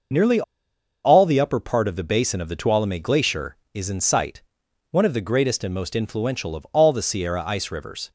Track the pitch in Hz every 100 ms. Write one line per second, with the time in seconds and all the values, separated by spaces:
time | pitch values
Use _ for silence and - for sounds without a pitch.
0 | _ 139 226 233 - _ _ _ _ _
1 | - 170 185 135 139 123 - 120 104 87
2 | 82 107 123 95 80 85 117 107 104 87
3 | 80 147 - 80 69 _ _ 104 92 95
4 | - 127 76 - _ _ _ _ _ 165
5 | 208 117 95 127 131 - 98 92 90 113
6 | 107 110 120 127 85 80 - 151 156 123
7 | - 104 87 87 82 101 - 82 53 50
8 | -